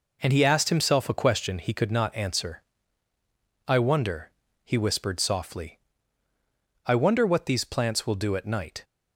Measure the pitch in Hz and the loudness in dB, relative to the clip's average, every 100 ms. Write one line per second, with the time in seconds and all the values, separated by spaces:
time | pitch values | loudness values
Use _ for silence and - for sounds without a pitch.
0 | _ _ 135 139 139 151 - 165 - 143 | _ _ 2 4 4 4 2 0 2 2
1 | - - 135 107 - 90 - 107 107 113 | 0 2 2 2 -4 -6 -6 -2 -2 0
2 | 110 110 98 - 87 82 _ _ _ _ | -2 -4 -4 -4 -6 -12 _ _ _ _
3 | _ _ _ _ _ _ - 127 120 156 | _ _ _ _ _ _ 0 2 4 2
4 | 107 80 - _ _ _ _ 120 107 - | 0 -6 -12 _ _ _ _ 0 0 -2
5 | 101 90 - 95 - 90 78 _ _ _ | -4 -4 -2 -4 -4 -10 -12 _ _ _
6 | _ _ _ _ _ _ _ _ - 123 | _ _ _ _ _ _ _ _ 0 2
7 | 160 233 220 170 - 127 - - 117 110 | 4 2 2 0 0 -2 -2 -2 -2 -2
8 | - 101 104 95 104 110 80 - _ _ | -4 -2 -2 -4 -4 -6 -6 -14 _ _
9 | _ | _